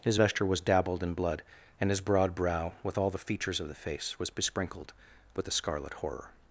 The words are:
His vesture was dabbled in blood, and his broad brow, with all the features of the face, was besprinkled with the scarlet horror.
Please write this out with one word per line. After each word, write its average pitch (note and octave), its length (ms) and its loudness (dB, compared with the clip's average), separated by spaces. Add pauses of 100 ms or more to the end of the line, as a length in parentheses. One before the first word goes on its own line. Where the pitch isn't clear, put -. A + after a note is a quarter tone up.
His A2 160 2
vesture G#2 300 6
was F#2+ 160 2
dabbled F#2 420 4
in F2 100 -2
blood, E2+ 300 -2 (380)
and G2 100 2
his G2 100 0
broad F#2+ 340 4
brow, F2 400 -2 (100)
with F#2+ 120 -2
all G2 140 2
the F#2+ 80 -6
features F#2+ 400 -4
of E2+ 80 -4
the D2+ 80 -10
face, - 440 -6
was F2 120 -4
besprinkled - 640 -4 (420)
with - 120 -4
the F2 60 -6
scarlet - 440 -4
horror. - 360 -8 (200)